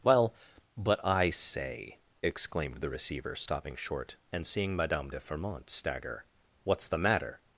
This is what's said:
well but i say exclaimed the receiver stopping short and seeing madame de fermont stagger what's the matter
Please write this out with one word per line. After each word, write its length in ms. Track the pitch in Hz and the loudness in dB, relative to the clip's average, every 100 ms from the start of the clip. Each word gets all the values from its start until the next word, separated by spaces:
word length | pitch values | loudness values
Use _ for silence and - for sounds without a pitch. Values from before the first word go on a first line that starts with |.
well 300 | 135 131 113 - - - _ - | 8 6 6 0 -20 -20 _ -4
but 220 | 104 104 | 2 2
i 240 | 95 95 90 | 4 4 4
say 680 | - - - 67 58 - - _ _ | 2 -2 -2 -6 -8 -12 -16 _ _
exclaimed 580 | 85 - - 85 73 64 | -2 0 -2 -2 -4 -4
the 80 | 71 | -6
receiver 460 | 65 - 71 - | -4 -4 -4 -6
stopping 400 | - - 73 76 | -8 -4 -4 -4
short 400 | 69 - 67 64 - _ | -10 -6 -6 -6 -14 _
and 140 | 104 | -4
seeing 300 | 101 104 98 | 0 0 0
madame 340 | 90 80 78 69 | 0 0 0 -2
de 120 | 71 | -10
fermont 500 | - - 95 78 - | -6 -6 -4 -6 -6
stagger 560 | - - 65 - 60 - _ _ _ | -4 -4 -4 -8 -12 -14 _ _ _
what's 260 | 95 92 - | 0 2 2
the 80 | 82 | 2
matter 440 | 98 104 62 - _ | 4 2 0 -10 _